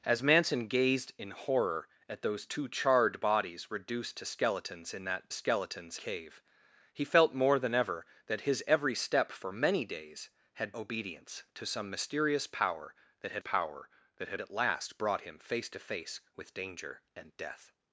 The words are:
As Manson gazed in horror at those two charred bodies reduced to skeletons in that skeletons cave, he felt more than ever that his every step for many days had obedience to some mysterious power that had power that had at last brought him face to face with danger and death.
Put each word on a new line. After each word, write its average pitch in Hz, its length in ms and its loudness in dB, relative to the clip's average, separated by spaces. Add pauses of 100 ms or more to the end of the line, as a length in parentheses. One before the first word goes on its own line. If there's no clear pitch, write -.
As 120 200 2
Manson 147 420 4
gazed 131 540 2
in 101 100 -8
horror 98 580 0 (220)
at 107 140 -6
those 104 240 -2
two 143 200 -4
charred 120 520 4
bodies 101 500 0
reduced 113 480 -6
to - 80 -10
skeletons 98 720 -2
in 95 80 -10
that 92 280 -6
skeletons 95 720 -4
cave, 85 440 -8 (540)
he 143 100 -2
felt 165 300 6
more 135 240 6
than 120 160 0
ever 98 320 2 (200)
that 107 160 -2
his 139 240 0
every 143 280 4
step - 360 2
for 95 220 -8
many 143 320 2
days 78 460 -10 (240)
had 107 180 -4
obedience 113 720 -8 (120)
to 113 120 -10
some 101 240 -4
mysterious 147 560 0
power 80 480 -2 (260)
that 98 120 -6
had 101 120 -6
power 82 500 -2 (280)
that - 120 -8
had 101 120 -6
at - 100 -10
last 101 460 -2
brought 104 240 0
him 80 160 -14
face 117 320 -6
to - 100 -12
face - 420 -8 (160)
with - 160 -14
danger 87 480 -10 (120)
and - 240 -16
death. - 360 -12 (200)